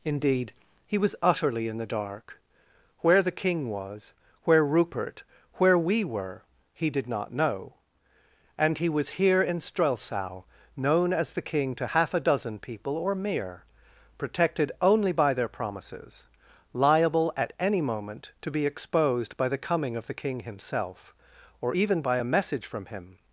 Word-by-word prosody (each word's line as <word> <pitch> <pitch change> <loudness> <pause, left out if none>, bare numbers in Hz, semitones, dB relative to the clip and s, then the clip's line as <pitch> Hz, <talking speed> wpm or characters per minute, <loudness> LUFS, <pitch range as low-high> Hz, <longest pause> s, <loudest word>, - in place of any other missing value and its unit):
Indeed, 140 -7 0 0.3
he 210 - -1
was 205 0 +1
utterly 135 -10 +2
in 110 0 -6
the 115 - -4
dark; 105 -1 -7 0.6
where 175 +4 +7
the 180 -1 -1
king 175 -8 -2
was, 100 -1 -8 0.3
where 160 -2 +6
Rupert, 165 +4 0 0.3
where 185 -1 +6
we 195 +7 +2
were, 95 - -6 0.3
he 160 -2 -1
did 140 -3 -3
not 105 -4 -5
know. - - -1 0.8
And 155 +1 +3
he 170 +1 0
was 150 -2 -2
here 190 0 +5
in 175 -2 0
Strelsau, 100 - -2 0.3
known 165 +7 +2
as 165 -2 -1
the - - -3
king 140 -5 -2
to - - -4
half 165 +2 +2
a 175 - +2
dozen 115 -8 0
people 120 +7 -6
or 190 +4 -1
mere, 100 - -4 0.5
protected 160 -4 0
only 195 0 +5
by 150 -5 +4
their 125 -3 -1
promises, 100 -5 -9 0.5
liable 160 +4 +4
at - - -2
any 190 0 +2
moment 105 -5 -5
to 160 - -6
be 150 -1 0
exposed 140 -5 0
by 130 -1 +1
the 140 - -1
coming 140 -5 -2
of 115 - -7
the - - -6
king 130 -4 -5
himself, 110 -4 -7 0.5
or 125 - -2
even 195 -3 +2
by 125 -2 +1
a 125 - -1
message 140 - 0
from 100 - -9
him. 95 -4 -13
145 Hz, 160 wpm, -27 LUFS, 115-170 Hz, 0.8 s, where